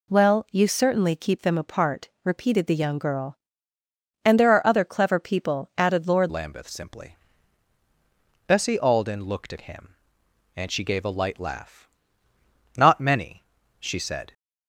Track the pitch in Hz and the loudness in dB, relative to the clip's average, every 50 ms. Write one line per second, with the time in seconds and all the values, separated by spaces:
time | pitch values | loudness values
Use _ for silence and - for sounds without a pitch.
0 | _ _ 190 202 202 202 208 214 - _ - 190 208 196 - - 254 262 247 220 | _ _ 2 4 6 6 4 2 -2 _ 2 2 2 2 2 0 0 0 2 2
1 | 190 170 160 _ - - 190 - - 180 170 165 151 - - - 170 147 135 - | 0 0 0 _ -2 -4 -4 0 0 -2 -2 -2 -4 -4 -2 0 0 0 -2 -6
2 | - _ _ _ _ 185 175 - - 247 226 202 170 - 165 156 151 147 147 147 | -12 _ _ _ _ -4 -4 -2 -2 0 0 0 0 0 -2 0 0 -2 -2 -4
3 | - 151 139 135 131 135 139 _ _ _ _ _ _ _ _ _ _ _ _ _ | -4 -4 -4 -4 -8 -10 -14 _ _ _ _ _ _ _ _ _ _ _ _ _
4 | _ _ _ _ _ 220 220 226 233 233 220 196 - 220 233 220 180 _ - - | _ _ _ _ _ 4 6 6 6 6 6 4 4 2 2 2 0 _ 0 0
5 | 196 190 185 170 _ - 196 180 _ 165 147 135 - _ _ - 180 180 185 175 | 0 2 2 -2 _ -2 -4 -2 _ -2 -4 -4 -6 _ _ 0 0 2 2 0
6 | 160 175 175 185 185 175 82 80 80 76 69 - - - - - 85 - - - | 0 0 0 0 0 0 -4 -8 -8 -10 -12 -16 -16 -14 -14 -14 -14 -16 -16 -18
7 | - - - _ _ _ _ _ _ _ _ _ _ _ _ _ _ _ _ _ | -20 -20 -20 _ _ _ _ _ _ _ _ _ _ _ _ _ _ _ _ _
8 | _ _ _ _ _ _ _ _ _ - 185 202 - - 233 - - 131 120 113 | _ _ _ _ _ _ _ _ _ 0 0 0 0 -2 -4 0 2 2 2 2
9 | 104 107 104 101 98 95 101 - - - 127 117 - - - - - - _ _ | 0 -2 -8 -8 -6 -6 -8 -8 -8 -14 -16 -16 -14 -16 -18 -18 -20 -20 _ _
10 | _ _ _ _ _ _ _ _ _ _ _ 92 92 90 - - 101 107 101 95 | _ _ _ _ _ _ _ _ _ _ _ -12 -10 -8 -8 -6 -4 -2 -4 -2
11 | 95 104 92 95 95 98 - - 90 78 67 - - - _ _ _ _ _ _ | -4 -4 -4 -4 -4 -4 -4 -8 -10 -10 -10 -10 -14 -20 _ _ _ _ _ _
12 | _ _ _ _ _ _ _ _ _ _ _ _ _ _ _ - 131 160 160 - | _ _ _ _ _ _ _ _ _ _ _ _ _ _ _ 4 4 4 4 2
13 | 135 139 139 117 82 - - - _ _ _ _ _ _ _ _ - - - 90 | 0 -2 -2 -2 -4 -12 -18 -20 _ _ _ _ _ _ _ _ -12 -8 -8 -8
14 | - - 71 67 55 - _ _ _ _ _ _ _ | -8 -8 -10 -10 -12 -14 _ _ _ _ _ _ _